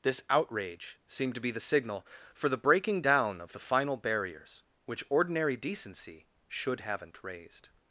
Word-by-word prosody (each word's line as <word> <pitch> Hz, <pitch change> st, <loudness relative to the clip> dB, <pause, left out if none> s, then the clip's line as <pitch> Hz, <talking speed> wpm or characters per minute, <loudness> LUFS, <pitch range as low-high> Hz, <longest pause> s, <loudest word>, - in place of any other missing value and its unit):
This 130 Hz, 0 st, +1 dB
outrage 105 Hz, -, 0 dB
seemed 130 Hz, -2 st, -3 dB
to 125 Hz, -, -7 dB
be 125 Hz, 0 st, -1 dB
the 115 Hz, -, -6 dB
signal 115 Hz, -8 st, 0 dB, 0.3 s
for 145 Hz, -, 0 dB
the 130 Hz, -, 0 dB
breaking 185 Hz, -, +4 dB
down 135 Hz, -, +4 dB
of 85 Hz, -, -14 dB
the -, -, -13 dB
final 135 Hz, +1 st, +1 dB
barriers 110 Hz, -1 st, -4 dB, 0.2 s
which -, -, -7 dB
ordinary 160 Hz, -2 st, +2 dB
decency 90 Hz, -, -8 dB, 0.2 s
should -, -, -3 dB
haven't 85 Hz, -, -7 dB
raised. 90 Hz, -3 st, -13 dB
130 Hz, 160 wpm, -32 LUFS, 100-145 Hz, 0.3 s, breaking